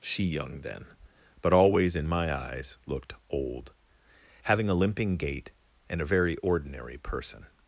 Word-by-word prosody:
She 100 - 0
young 75 -6 -3
then, - - -10 0.5
but 85 - +3
always 90 -1 +7
in 75 -2 -2
my 85 -2 0
eyes 65 0 -8
looked 65 -1 -6 0.2
old, 70 -3 -5 0.7
having 105 -1 +3
a - - +3
limping 95 +1 +1
gait, 70 -3 -5 0.4
and 85 -2 -3
a - - -1
very 90 0 +3
ordinary 70 -8 -3
person. - - -7
85 Hz, 150 wpm, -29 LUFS, 70-90 Hz, 0.7 s, always